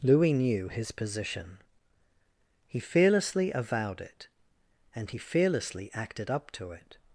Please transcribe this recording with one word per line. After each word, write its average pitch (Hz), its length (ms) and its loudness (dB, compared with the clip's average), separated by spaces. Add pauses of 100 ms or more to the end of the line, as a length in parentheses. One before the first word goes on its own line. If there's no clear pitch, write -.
Louis 151 300 6
knew 120 340 0
his 110 240 -6
position. 98 680 -8 (1040)
He - 140 -6
fearlessly 190 720 4
avowed 110 480 -4
it, - 300 -16 (680)
and 110 160 -8
he - 80 -10
fearlessly 156 800 0
acted 110 360 -6
up 143 220 -4
to 90 200 -10
it. - 260 -20 (160)